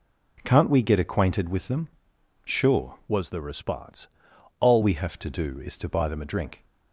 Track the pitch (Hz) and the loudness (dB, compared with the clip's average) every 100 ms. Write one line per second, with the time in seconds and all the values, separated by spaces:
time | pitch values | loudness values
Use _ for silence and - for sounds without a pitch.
0 | _ _ _ _ - 131 - 139 110 98 | _ _ _ _ 4 4 6 2 4 2
1 | 85 - 92 95 85 92 - 135 160 _ | 2 2 2 2 -2 -4 -4 -6 -6 _
2 | _ _ _ _ - - 131 110 64 - | _ _ _ _ -6 0 2 2 -2 -16
3 | - 104 90 87 73 73 - 78 - - | -4 -4 -2 -8 -8 -8 -6 -8 -10 -20
4 | - _ _ _ - _ 123 117 104 80 | -20 _ _ _ -20 _ 4 4 2 0
5 | 90 - 78 78 76 67 71 - 85 85 | -4 -6 -8 -4 -6 -6 -10 -8 -4 -2
6 | 80 76 73 101 76 - _ _ _ | -2 -4 -4 -6 -6 -12 _ _ _